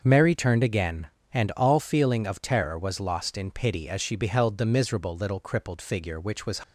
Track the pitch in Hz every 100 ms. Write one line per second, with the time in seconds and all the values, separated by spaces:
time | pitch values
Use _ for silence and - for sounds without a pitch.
0 | 127 135 165 170 131 117 123 107 87 82
1 | 80 _ _ 127 104 - 127 151 - 151
2 | 135 117 101 98 - 120 78 82 95 92
3 | 95 85 - 101 95 - 123 87 76 95
4 | - 104 107 120 117 101 113 123 123 107
5 | 90 85 101 95 - 110 - 85 - 101
6 | 82 80 95 104 - 95 -